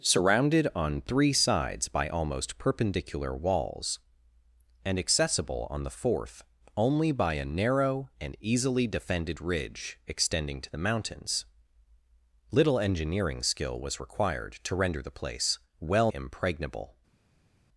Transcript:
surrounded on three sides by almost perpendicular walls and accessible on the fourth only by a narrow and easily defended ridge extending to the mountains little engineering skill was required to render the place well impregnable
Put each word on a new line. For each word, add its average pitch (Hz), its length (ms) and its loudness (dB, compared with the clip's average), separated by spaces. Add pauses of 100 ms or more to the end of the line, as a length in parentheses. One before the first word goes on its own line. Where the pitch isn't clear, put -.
surrounded 131 680 6
on 76 260 0
three 139 320 2
sides 82 560 2
by 73 220 0
almost 76 480 -2
perpendicular 87 800 -2
walls 73 640 -2 (840)
and 95 140 0
accessible 82 720 0
on 71 140 -4
the 69 80 -4
fourth - 520 -2 (340)
only 147 340 2
by 98 220 2
a 69 120 -2
narrow 135 640 0 (100)
and 69 200 -8
easily 123 480 2
defended 85 520 -2
ridge 73 680 -4
extending 73 520 -2
to - 120 -12
the 73 60 -8
mountains - 680 -2 (1040)
little 135 300 4
engineering 82 640 0
skill 62 360 -2
was 67 220 -6
required 67 540 -4 (100)
to - 100 -4
render 87 280 0
the - 180 -12
place - 380 -4 (240)
well 107 320 2
impregnable 71 840 -6 (800)